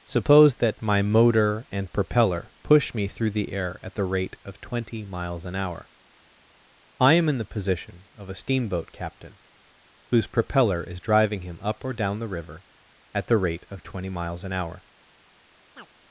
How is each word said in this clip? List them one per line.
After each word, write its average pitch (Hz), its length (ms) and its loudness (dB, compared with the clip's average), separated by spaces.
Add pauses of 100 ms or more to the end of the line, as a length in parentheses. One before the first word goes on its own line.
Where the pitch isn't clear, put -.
Suppose 147 520 6
that - 260 -2
my 104 200 2
motor 110 680 4
and 98 220 -6
propeller 101 600 0 (100)
push 151 300 4
me 104 140 -2
through 110 240 -2
the 104 200 -2
air 92 320 -6
at 92 120 -12
the 101 100 0
rate 92 380 -2
of - 160 -14
twenty 113 460 -8
miles 87 400 -8
an 90 100 -6
hour, 90 340 -6 (1080)
I 131 140 6
am 165 160 2
in 139 80 0
the 113 80 -4
position 92 600 -4 (100)
of 98 140 -14
a 98 60 -8
steamboat 104 560 -2
captain 85 460 -12 (680)
whose 117 220 2
propeller 110 560 0
is 90 160 -10
driving 107 420 2
him 90 200 -10
up 104 240 -6
or 131 80 -6
down 104 260 -4
the 113 80 -6
river 82 380 -10 (480)
at 101 140 -2
the 117 100 4
rate 85 320 0
of 95 120 -12
twenty 95 280 -8
miles 85 340 -6
an 92 80 -8
hour. 87 320 -6 (1300)